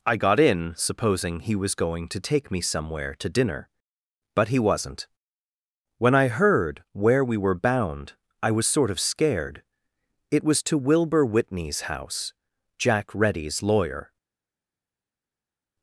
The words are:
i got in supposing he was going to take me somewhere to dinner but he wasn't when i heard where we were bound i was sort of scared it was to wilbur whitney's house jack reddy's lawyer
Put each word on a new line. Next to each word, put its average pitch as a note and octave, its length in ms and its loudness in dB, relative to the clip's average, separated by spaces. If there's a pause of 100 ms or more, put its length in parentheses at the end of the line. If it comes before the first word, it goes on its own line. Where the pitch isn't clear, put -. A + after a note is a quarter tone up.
i A#2 140 0
got G#2 220 4
in F2 380 2
supposing F2+ 640 -2
he A2 140 -2
was F#2+ 200 -2
going E2+ 320 -4
to G2+ 120 -8
take D3 300 -2
me F#2 100 -2
somewhere D#2 600 -6
to G2 100 -6
dinner F2 400 -2 (640)
but G#2+ 120 2
he B2+ 100 -2
wasn't F2 480 0 (960)
when B2 160 4
i C3+ 120 4
heard A#2+ 540 0 (100)
where A#2 320 4
we A#2+ 140 0
were F#2+ 220 0
bound F#2 540 -2 (300)
i A2 60 0
was A2 160 0
sort C3+ 240 2
of F#2 100 -4
scared E2+ 600 -2 (720)
it D3+ 120 0
was D3 200 2
to - 140 -2
wilbur D#3 460 2
whitney's F#2+ 580 0
house - 520 -8 (460)
jack G#2+ 340 -2
reddy's F2+ 480 -2
lawyer E2+ 500 0 (1700)